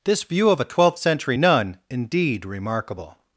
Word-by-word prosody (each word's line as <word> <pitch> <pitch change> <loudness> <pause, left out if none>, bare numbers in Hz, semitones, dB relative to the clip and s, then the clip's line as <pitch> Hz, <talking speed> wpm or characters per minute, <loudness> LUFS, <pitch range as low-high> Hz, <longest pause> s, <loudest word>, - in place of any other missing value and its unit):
This 205 0 +1
view 205 +6 +2
of 190 - +3
a - - -1
twelfth 175 0 +2
century 155 -6 -1
nun 115 - +2
indeed 125 - -3
remarkable. 100 -2 -8
135 Hz, 160 wpm, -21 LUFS, 105-175 Hz, -, of